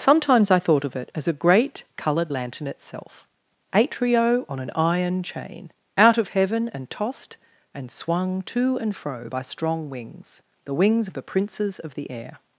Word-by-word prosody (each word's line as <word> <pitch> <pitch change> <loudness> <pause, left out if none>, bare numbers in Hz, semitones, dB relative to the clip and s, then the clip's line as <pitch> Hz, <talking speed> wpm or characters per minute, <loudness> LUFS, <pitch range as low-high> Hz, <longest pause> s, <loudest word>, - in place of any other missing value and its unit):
Sometimes 270 -7 +6
I 185 - +7
thought 160 -5 +3
of 140 -2 -5
it 125 -1 -7
as 155 -1 -5
a 165 -1 -2
great 200 +11 +4
coloured 155 0 -1
lantern 130 +2 -4
itself, - - -12 0.5
atrio 240 +2 +3
on 135 -2 -6
an 130 - -7
iron 180 +3 +1
chain 180 -1 -10 0.2
out 230 +3 +8
of 225 -5 +1
heaven 225 +5 +1
and 135 - -10
tossed 220 +6 -6 0.4
and 130 -3 -10
swung 185 +3 -2
to 255 +5 0
and 215 -4 -3
fro 125 -8 -8
by 130 +2 -5
strong 160 +3 -4
wings, 125 -4 -13 0.2
the 140 - -5
wings 215 +5 +3
of 190 - -9
the - - -8
princes 200 0 -3
of 155 -4 -11
the 145 -2 -8
air. 115 -2 -11
180 Hz, 175 wpm, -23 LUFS, 145-220 Hz, 0.5 s, out